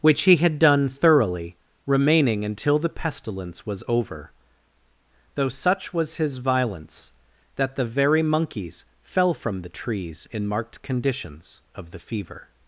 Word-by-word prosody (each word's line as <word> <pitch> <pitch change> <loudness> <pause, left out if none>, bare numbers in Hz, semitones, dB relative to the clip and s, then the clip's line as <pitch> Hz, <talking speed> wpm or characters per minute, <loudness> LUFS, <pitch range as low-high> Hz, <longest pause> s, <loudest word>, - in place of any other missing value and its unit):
Which 155 -1 +5
he 185 -1 +9
had 160 -2 +2
done 145 -3 +6
thoroughly 115 - +3 0.3
remaining 140 -5 +4
until 105 +8 +1
the 170 +2 -1
pestilence 95 - -7
was 100 -3 -5
over, 120 -2 -3 1.0
though 135 -1 0
such 180 +11 0
was 165 -2 -1
his 145 -5 -2
violence 115 - -2 0.4
that 135 -1 -1
the 130 - -1
very 140 +7 +3
monkeys 155 - -2 0.2
fell 180 -1 +2
from 105 - -5
the 90 - -11
trees 90 -5 -6
in 105 -3 -4
marked 110 +3 -5
conditions 120 - -4
of 85 - -12
the - - -12
fever. 110 -3 -9
130 Hz, 140 wpm, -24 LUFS, 105-150 Hz, 1.0 s, he